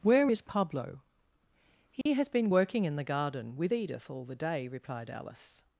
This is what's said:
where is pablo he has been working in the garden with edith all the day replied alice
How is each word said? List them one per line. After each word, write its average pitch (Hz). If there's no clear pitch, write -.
where 262
is 220
pablo 151
he 285
has 277
been 233
working 190
in 147
the 147
garden 135
with 175
edith 202
all 131
the 131
day 147
replied 123
alice -